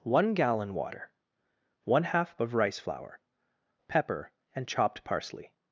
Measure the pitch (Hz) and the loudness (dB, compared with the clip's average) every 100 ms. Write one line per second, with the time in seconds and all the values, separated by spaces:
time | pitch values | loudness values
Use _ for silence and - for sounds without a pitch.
0 | 113 131 214 190 127 113 101 90 62 - | 4 4 4 2 2 2 -2 -4 -6 -8
1 | - _ _ _ _ _ _ _ - 131 | -16 _ _ _ _ _ _ _ 2 2
2 | 170 - 139 - 117 117 104 - - 67 | 4 0 -2 -4 0 2 2 0 -8 -8
3 | - - _ _ _ _ _ _ - 160 | -10 -18 _ _ _ _ _ _ -2 0
4 | - 82 - _ _ - 127 - 107 - | 0 -6 -6 _ _ -10 -6 0 0 -2
5 | - 85 - - - _ _ | -4 -4 -4 -14 -16 _ _